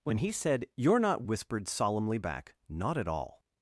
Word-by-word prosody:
When 110 - 0
he 195 - 0
said, 140 - +1
"You're 210 - +5
not 185 - +1
whispered 110 -3 -4
solemnly 110 +2 +1
back, - - -7
"Not 90 - -2
at 115 -11 -2
all." 80 0 -5
115 Hz, 185 wpm, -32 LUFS, 105-150 Hz, -, You're